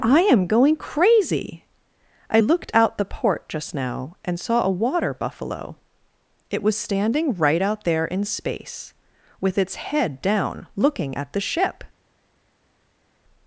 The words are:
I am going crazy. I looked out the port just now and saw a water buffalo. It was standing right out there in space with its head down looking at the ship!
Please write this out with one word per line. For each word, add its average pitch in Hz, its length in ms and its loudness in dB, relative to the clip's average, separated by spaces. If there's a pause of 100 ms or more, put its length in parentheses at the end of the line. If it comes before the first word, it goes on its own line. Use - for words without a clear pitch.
I 254 180 6
am 247 260 4
going 269 300 4
crazy. 330 880 0 (640)
I 220 100 4
looked 233 380 2
out 226 240 2
the 196 80 0
port - 420 -2
just - 260 -6
now 127 500 -4
and 175 160 -4
saw 233 240 0
a 196 60 2
water 208 440 -2
buffalo. 123 640 -8 (720)
It 208 120 -4
was - 160 0
standing 226 560 -2
right 165 280 2
out 208 220 -2
there 160 220 0
in 196 180 -4
space - 720 -8 (460)
with 190 180 -2
its 190 180 -2
head 185 460 -4
down 170 540 -2
looking 190 420 0
at - 180 -8
the 196 60 -2
ship! - 440 -2 (1600)